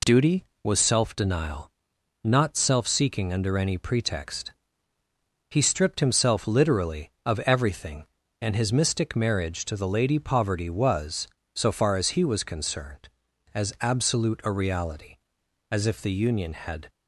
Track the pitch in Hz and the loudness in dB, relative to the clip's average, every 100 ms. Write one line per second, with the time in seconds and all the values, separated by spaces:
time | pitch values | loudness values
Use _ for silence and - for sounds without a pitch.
0 | 131 123 151 185 _ _ 104 101 - 113 | 8 6 6 0 _ _ -2 0 2 2
1 | 110 - 98 87 78 71 80 _ _ _ | 0 0 0 0 -4 -8 -12 _ _ _
2 | _ _ 110 131 151 - - 127 - - | _ _ 2 4 2 0 2 2 2 0
3 | 139 - 92 92 95 95 95 92 - 120 | 0 0 -2 -2 0 0 0 -2 -2 -2
4 | - 80 69 - - _ _ _ _ _ | -2 -6 -8 -12 -12 _ _ _ _ _
5 | _ _ _ _ _ 151 139 - 185 - | _ _ _ _ _ 0 0 2 0 2
6 | 139 - 127 107 - 113 170 113 85 78 | 2 4 2 2 2 2 4 2 0 -6
7 | 76 _ 120 110 - 127 117 92 - 76 | -12 _ -4 -2 2 2 2 -2 -10 -12
8 | - _ _ _ 113 104 107 123 - - | -16 _ _ _ -2 0 2 2 2 0
9 | 160 117 113 104 82 80 - 104 95 107 | -2 0 0 0 -2 -6 -8 -4 0 0
10 | 131 151 147 127 101 87 85 87 131 87 | 2 0 2 0 2 -2 -4 0 0 0
11 | 76 - - _ _ - 117 - 107 95 | -4 -10 -10 _ _ -2 -2 0 0 0
12 | - - 170 104 - - - - 76 69 | 0 0 0 0 -4 -8 -6 -8 -12 -16
13 | - _ _ _ _ 110 101 - 117 127 | -20 _ _ _ _ -6 -6 -2 -2 0
14 | - 120 113 110 107 98 95 90 85 78 | 0 0 0 -2 -4 -2 0 0 -4 -8
15 | - - _ _ _ _ _ 107 107 104 | -16 -20 _ _ _ _ _ -2 0 -2
16 | 104 95 117 113 82 78 - 78 - _ | -4 0 0 0 -4 -8 -8 -10 -12 _